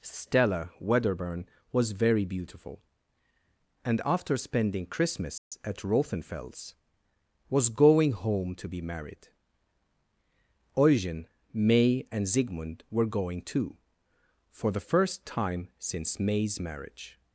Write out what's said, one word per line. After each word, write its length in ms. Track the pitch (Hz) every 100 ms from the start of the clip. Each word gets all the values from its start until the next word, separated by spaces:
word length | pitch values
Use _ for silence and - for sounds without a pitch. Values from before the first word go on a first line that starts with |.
Stella 680 | - - - 127 117 90 82 -
Wedderburn 640 | 95 120 113 92 87 87 - _ _
was 200 | 127 113
very 340 | 98 117 113
beautiful; 560 | 92 92 87 - - - _ _ _ _ _ _ _ _ _ _
and 160 | 127 113
after 320 | 135 175 -
spending 520 | 135 - 123 107 95 87
Christmas 720 | - 165 - 78 - _ -
at 200 | 107 101
Rothenfels, 920 | 98 113 139 90 - 78 64 - - _ _ _ _ _ _ _ _
was 180 | 135 120
going 440 | 113 147 156 156
home 420 | 104 107 101 92
to 160 | 90 90
be 120 | 90
married. 460 | 82 82 76 - - _ _ _ _ _ _ _ _ _ _ _ _ _ _ -
Eugen, 500 | 151 131 90 80 80 _ _
May, 540 | 110 107 117 120 127 -
and 160 | 113 98
Sigmund 560 | 113 127 82 80 82 -
were 180 | 113 113
going 340 | 104 90 87
too, 380 | - 143 98 - _ _ _ _ _ _ _
for 180 | - 110
the 100 | 98
first 460 | - 170 190 - -
time 440 | - 98 87 90 _
since 400 | - 87 82 -
May's 420 | 101 104 107 104
marriage. 580 | 85 73 69 - - - _